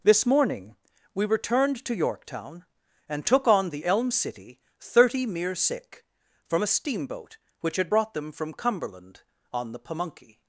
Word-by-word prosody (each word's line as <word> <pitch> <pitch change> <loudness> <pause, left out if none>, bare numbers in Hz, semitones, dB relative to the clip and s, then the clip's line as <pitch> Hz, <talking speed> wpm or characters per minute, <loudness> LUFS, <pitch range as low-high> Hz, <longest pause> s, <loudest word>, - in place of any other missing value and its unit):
This 215 +2 +7
morning 245 - +2 0.4
we 205 +2 0
returned 250 +5 +1
to 240 - -2
Yorktown, 175 -5 -5 0.4
and 150 -1 -5
took 265 +1 +4
on 195 -4 +6
the 150 -1 -8
Elm 225 +8 +1
City 255 - -3 0.2
thirty 250 +1 +4
mere 180 -2 -3
sick - - -1 0.4
from 170 +3 +1
a - - 0
steamboat 445 - -2 0.2
which 165 -1 -2
had 185 -3 0
brought 220 0 +2
them 150 -2 -6
from 155 +1 -6
Cumberland 95 - -5 0.3
on 120 -2 -4
the 120 - -10
Pamunkey. 160 -5 -8
200 Hz, 155 wpm, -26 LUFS, 155-245 Hz, 0.4 s, This